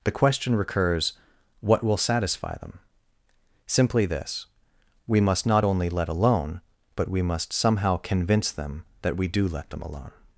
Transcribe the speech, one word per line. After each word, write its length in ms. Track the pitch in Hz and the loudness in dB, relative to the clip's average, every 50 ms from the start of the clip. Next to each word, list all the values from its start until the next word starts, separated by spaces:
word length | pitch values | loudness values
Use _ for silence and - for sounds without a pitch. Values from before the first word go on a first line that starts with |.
| _ | _
The 80 | 104 | -4
question 440 | - - 139 139 135 - - 123 120 | 0 2 2 2 2 0 -2 -2 0
recurs, 580 | 104 98 - - 101 92 87 85 82 - - - _ _ _ _ _ _ _ _ _ | 0 -2 -2 0 0 2 2 0 0 -2 -4 -8 _ _ _ _ _ _ _ _ _
What 240 | - 101 110 - - | 2 2 2 4 4
will 140 | 110 107 | 0 0
satisfy 600 | 95 - - 117 120 104 90 - - - 50 50 | 0 0 0 0 0 0 -2 -4 -6 -6 -8 -8
them? 220 | 50 - - - - _ _ _ _ _ _ _ _ _ _ _ _ _ _ _ _ _ | -10 -12 -16 -16 -18 _ _ _ _ _ _ _ _ _ _ _ _ _ _ _ _ _
Simply 380 | - - - 127 120 - 117 104 | -2 2 2 2 4 4 0 0
this: 420 | 87 82 69 - - - - - _ _ _ _ _ _ _ _ _ _ _ _ | 0 -2 -6 -6 -8 -10 -12 -12 _ _ _ _ _ _ _ _ _ _ _ _
we 140 | - 113 107 | 2 4 4
must 240 | 101 98 92 - - | 6 4 2 2 2
not 200 | 113 110 107 104 | 2 2 4 4
only 260 | 101 95 90 87 87 | 4 2 2 0 0
let 200 | 87 87 85 82 | 0 -2 -2 -2
alone, 520 | 80 85 101 123 120 90 71 76 82 87 _ _ _ _ _ _ _ | 0 2 2 4 4 2 0 -4 -8 -10 _ _ _ _ _ _ _
but 140 | - 90 90 | -4 -4 -2
we 120 | 92 92 | 0 0
must 320 | 90 87 85 82 - - - | 0 0 -2 -2 -4 -6 -6
somehow 440 | - - 113 110 98 104 98 90 | 0 2 2 2 2 2 0 0
convince 540 | 82 - - 98 92 90 87 107 107 - - | 0 -2 -2 0 0 2 2 2 2 2 -2
them 340 | - - 73 71 69 80 - _ _ _ | -6 -6 -8 -8 -8 -10 -12 _ _ _
that 160 | - 90 - | -4 -4 -2
we 100 | 90 95 | 0 -2
do 200 | 87 92 104 98 | 0 0 0 0
let 220 | 90 80 73 - - | 0 -2 -6 -8 -8
them 100 | - - | -12 -10
alone. 300 | - 76 76 71 64 - - _ _ _ _ | -10 -10 -10 -12 -12 -14 -18 _ _ _ _